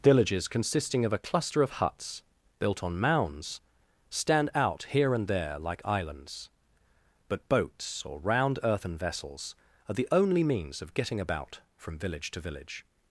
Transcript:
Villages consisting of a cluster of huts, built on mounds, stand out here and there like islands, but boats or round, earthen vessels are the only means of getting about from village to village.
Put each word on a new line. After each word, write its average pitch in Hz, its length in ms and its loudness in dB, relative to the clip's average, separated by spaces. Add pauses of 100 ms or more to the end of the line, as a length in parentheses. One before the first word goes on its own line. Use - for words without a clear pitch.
Villages 113 440 6
consisting 120 580 0
of 104 80 2
a 104 60 0
cluster - 420 0
of 135 120 2
huts, - 500 -4 (340)
built 104 240 0
on 87 180 -4
mounds, 101 600 0 (480)
stand 151 460 2
out 110 340 0
here 139 240 2
and 110 140 0
there 80 320 -2
like 85 260 -6
islands, 78 640 -4 (800)
but - 180 -4
boats - 580 0
or 71 140 -10
round, 123 440 2
earthen 98 340 0
vessels 78 580 -6 (320)
are 107 60 -4
the 127 180 0
only 180 320 4
means 92 380 -2
of 76 120 -12
getting 123 260 -2
about 82 400 -4 (180)
from 82 200 -10
village 80 340 -6
to - 80 -8
village. 76 440 -10 (260)